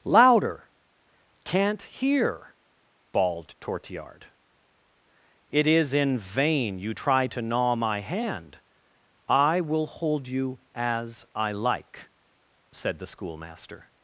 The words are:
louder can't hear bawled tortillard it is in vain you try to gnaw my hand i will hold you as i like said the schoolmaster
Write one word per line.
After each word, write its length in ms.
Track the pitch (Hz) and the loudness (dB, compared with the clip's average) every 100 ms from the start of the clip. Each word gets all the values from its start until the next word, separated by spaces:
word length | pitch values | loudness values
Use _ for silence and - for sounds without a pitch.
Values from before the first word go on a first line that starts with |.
louder 680 | - 196 254 233 123 80 - _ _ _ _ _ _ _ | 6 8 8 6 2 -6 -16 _ _ _ _ _ _ _
can't 380 | - 185 202 208 | -4 0 0 -2
hear 720 | - - 269 285 170 82 - _ _ _ _ _ _ | -10 -4 0 2 0 -2 -14 _ _ _ _ _ _
bawled 440 | 104 92 85 82 - | 0 0 -2 -10 -12
tortillard 680 | - 90 - 87 73 - - _ _ _ _ _ _ _ _ _ _ _ _ | -8 -8 -8 -12 -12 -18 -20 _ _ _ _ _ _ _ _ _ _ _ _
it 180 | 147 151 | 2 4
is 260 | 165 147 | 4 2
in 240 | 143 139 127 | 0 2 0
vain 640 | 92 113 151 156 113 95 | -2 0 2 2 -2 -4
you 140 | 101 | -6
try 360 | 110 - 131 131 | -4 2 2 2
to 140 | 127 | -4
gnaw 340 | 113 120 123 120 | -2 0 2 0
my 240 | 113 104 | 0 -2
hand 600 | 101 185 233 104 82 - _ _ _ _ _ _ - | -4 -6 -4 -8 -12 -20 _ _ _ _ _ _ 0
i 320 | 131 147 175 | 4 4 2
will 260 | 160 156 156 | 0 -2 -2
hold 420 | - 160 151 127 | -4 -2 -2 -2
you 320 | 131 131 127 _ | -4 -4 -6 _
as 520 | 123 120 117 117 113 - 107 | -4 -2 -2 -4 -12 -10 -4
i 160 | 107 | -2
like 580 | 104 120 90 - - - _ _ _ _ _ _ | 0 0 0 -4 -20 -20 _ _ _ _ _ _
said 260 | - 104 82 | -6 -4 -4
the 80 | 92 | -10
schoolmaster 840 | - 92 80 82 82 - 87 - _ | -8 -8 -8 -12 -16 -16 -18 -20 _